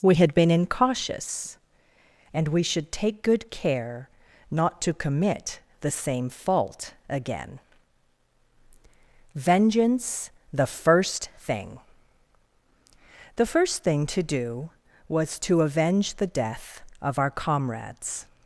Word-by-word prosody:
We 190 -2 +8
had 170 -4 +6
been 170 -1 +6
incautious, 235 +10 +1 0.8
and 160 0 0
we 170 +3 +2
should 165 -2 -1
take 215 0 -2
good 230 0 +2
care 120 0 -3 0.4
not 170 +2 0
to 175 - +1
commit 155 +6 -1 0.2
the 145 -1 -1
same 125 -4 -2
fault 185 +8 -2
again. 140 -3 -6 1.8
Vengeance 220 - +3 0.2
the - - +2
First 170 +4 +3
Thing! - - -6 1.6
The 235 - +4
first 335 +9 +2
thing 150 -4 +2
to 185 - -1
do 130 -1 -4 0.4
was 160 -2 -1
to 175 -3 +3
avenge 165 +6 +2
the 200 - -1
death 130 -9 -6 0.2
of 140 0 -2
our 140 0 +2
comrades. 130 -9 -4
165 Hz, 110 wpm, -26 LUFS, 140-190 Hz, 1.8 s, We